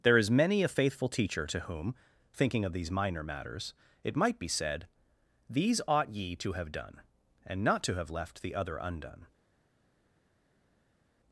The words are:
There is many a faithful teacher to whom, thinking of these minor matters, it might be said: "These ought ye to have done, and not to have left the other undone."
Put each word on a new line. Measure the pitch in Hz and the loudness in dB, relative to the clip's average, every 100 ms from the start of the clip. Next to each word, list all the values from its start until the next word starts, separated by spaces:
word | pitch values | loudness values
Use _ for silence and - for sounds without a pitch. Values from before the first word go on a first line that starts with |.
There | 123 117 | 10 8
is | 104 | 8
many | 127 170 208 | 6 6 4
a | 175 | 2
faithful | - 135 - 127 | 2 2 2 -2
teacher | - 101 82 73 | 0 0 -2 -4
to | - | -4
whom, | 80 80 92 - _ _ _ | -6 -6 -6 -8 _ _ _
thinking | - 131 113 | -2 0 2
of | 98 | -2
these | 90 82 | -4 -2
minor | 95 98 82 | 0 0 -2
matters, | 78 71 60 65 - - _ _ | -6 -8 -8 -10 -10 -14 _ _
it | - | -4
might | 143 226 233 | 0 0 0
be | 85 | -4
said: | - 76 73 - _ _ _ _ _ - | -2 -2 -4 -8 _ _ _ _ _ -4
"These | 123 208 233 - | 0 2 0 2
ought | 147 143 | 0 0
ye | 104 92 87 | -4 -6 -4
to | 101 | -4
have | 92 80 | -4 -6
done, | 73 52 - - _ _ _ | -8 -10 -18 -20 _ _ _
and | - 95 | -8 -2
not | 120 214 | 0 0
to | - | 0
have | 90 76 | -2 -4
left | 82 82 - | -6 -8 -8
the | 92 | -6
other | 98 87 76 | -4 -4 -4
undone." | 82 92 - - - _ _ _ _ _ _ _ _ _ _ _ _ _ _ _ _ _ _ _ _ | -6 -8 -10 -16 -20 _ _ _ _ _ _ _ _ _ _ _ _ _ _ _ _ _ _ _ _